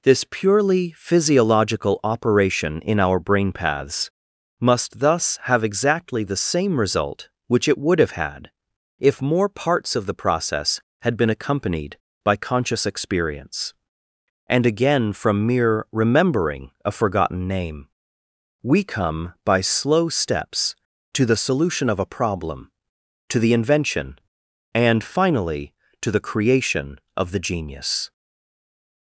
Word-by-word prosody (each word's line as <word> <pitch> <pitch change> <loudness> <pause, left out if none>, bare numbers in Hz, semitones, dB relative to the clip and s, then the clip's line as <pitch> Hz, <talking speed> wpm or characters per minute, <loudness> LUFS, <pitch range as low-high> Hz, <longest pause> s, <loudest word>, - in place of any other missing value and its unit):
This 130 -1 +5
purely 190 -4 +2
physiological 110 -11 +3
operation 100 -7 +1
in 105 +3 0
our 95 -1 +3
brain 100 +3 +1
paths 70 -5 -3 0.5
must 125 -1 +1
thus 160 +4 +2
have 125 -3 +2
exactly 125 - 0
the 100 -1 -6
same 175 - 0
result 95 -8 -2 0.2
which 125 0 +2
it - - +4
would 170 +6 +2
have - - +5
had, - - -7 0.5
if 140 - +3
more 165 +9 +2
parts 175 -3 -2
of - - -3
the - - -4
process - - -1 0.2
had 120 0 -1
been 120 -1 +3
accompanied 110 - -3 0.3
by 105 - +4
conscious 120 -1 -2
experience. 85 -8 -4 0.7
And 125 -1 +3
again 120 -1 +2
from 105 +1 0
mere 115 -2 +2
remembering 110 - +1
a - - -1
forgotten 90 +1 0
name, 85 -7 -6 0.8
we 205 - +3
come 85 - -5
by 95 -2 +4
slow 155 - +2
steps 145 - -1 0.4
to 130 -2 +2
the 115 -1 +3
solution 135 - +1
of 100 - -3
a 95 - -2
problem, 90 - -5 0.6
to - - 0
the 115 0 +4
invention, 115 - +1 0.6
and 115 -1 +4
finally 105 - -1 0.3
to - - -2
the - - 0
creation 105 - 0 0.2
of 95 -2 -3
the 100 - -2
genius. 80 -6 -4
110 Hz, 130 wpm, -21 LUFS, 95-135 Hz, 0.8 s, This